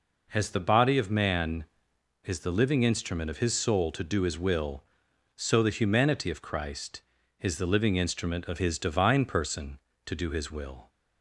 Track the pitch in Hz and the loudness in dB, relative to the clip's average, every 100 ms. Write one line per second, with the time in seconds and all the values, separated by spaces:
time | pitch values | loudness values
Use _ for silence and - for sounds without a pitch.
0 | _ _ _ 107 98 101 90 110 123 139 | _ _ _ -2 0 -2 4 6 6 2
1 | 98 104 101 90 80 82 78 _ _ _ | 2 2 2 2 0 -4 -8 _ _ _
2 | _ _ - 90 90 90 131 143 117 107 | _ _ -8 -4 -2 0 2 2 2 0
3 | - 87 80 78 117 - - 101 82 - | -2 -4 -4 -2 -2 0 0 2 0 -4
4 | 82 101 90 80 92 85 73 67 _ _ | -4 0 0 0 0 0 -2 -8 _ _
5 | _ _ _ - - 117 110 - 104 110 | _ _ _ -10 2 4 4 2 2 4
6 | 143 139 90 78 - 80 73 71 - - | 2 0 -4 -6 -6 -4 -4 -8 -12 -16
7 | _ _ _ _ 101 82 90 104 110 90 | _ _ _ _ -4 -2 0 2 2 2
8 | 87 - 87 87 85 82 90 80 90 80 | 0 -2 -4 -4 -6 -2 -2 0 -2 4
9 | 98 139 127 87 73 - 71 69 _ _ | 4 4 2 -2 -2 -8 -10 -12 _ _
10 | - 85 87 80 71 78 69 64 - _ | -10 -6 -4 -4 -6 -8 -10 -14 -20 _
11 | _ _ | _ _